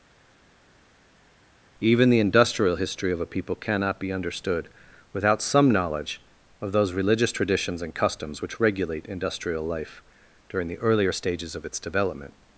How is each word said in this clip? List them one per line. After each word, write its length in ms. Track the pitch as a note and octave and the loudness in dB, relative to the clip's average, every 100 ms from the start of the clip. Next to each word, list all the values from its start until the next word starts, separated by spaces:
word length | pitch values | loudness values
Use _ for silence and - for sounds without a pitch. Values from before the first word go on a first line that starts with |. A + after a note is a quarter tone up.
| _ _ _ _ _ _ _ _ _ _ _ _ _ _ _ _ _ - | _ _ _ _ _ _ _ _ _ _ _ _ _ _ _ _ _ -2
Even 300 | A2+ A#2 B2 | 2 6 6
the 100 | A#2+ | 6
industrial 560 | G2+ A#2 A#2+ - G2 F2 | 6 6 4 4 0 2
history 360 | F#2+ - F#2+ | -4 -2 -2
of 80 | F2 | -2
a 60 | E2 | -4
people 300 | F#2+ F2+ F#2 | -6 -6 -6
cannot 440 | - G2+ G2 - | -2 -2 -2 -2
be 120 | F#2+ | -6
understood 560 | F#2+ F2 - G2 E2+ D#2 - - - _ | -4 -6 -6 -4 -4 -6 -20 -20 -20 _
without 280 | G2+ G#2 G#2+ | 0 2 2
some 280 | - C#3+ C#3+ | 2 4 6
knowledge 500 | G2+ F2 D2+ D2 - _ _ _ _ | 4 0 -4 -6 -12 _ _ _ _
of 120 | G#2 | -2
those 220 | G#2 G2+ | 0 0
religious 380 | F2+ F#2+ A2 A#2 | 0 2 2 2
traditions 500 | - F#2 F#2 - F2 | 0 0 0 -2 -6
and 120 | E2 | -8
customs 480 | - G2+ - D#2 D2+ | -2 -2 -2 -10 -8
which 200 | F#2 - | -10 0
regulate 460 | A2 G2 E2 D#2+ F#2+ | 0 2 -4 -4 -8
industrial 600 | F#2+ F#2 - F2+ D#2+ D#2+ | -6 -6 -4 -4 -4 -4
life 360 | E2 D#2 - - _ _ _ _ | -4 -6 -14 -20 _ _ _ _
during 200 | G2 E2+ | -6 -4
the 100 | F2 | -2
earlier 340 | A2+ A2 F#2+ | 2 2 2
stages 460 | - F#2+ F2 E2+ D#2+ | 0 -4 -4 -6 -10
of 80 | |
its 160 | D#2 - | -8 -10
development 540 | - F2+ F#2+ C#2+ C#2+ _ _ | -4 -2 -2 -4 -14 _ _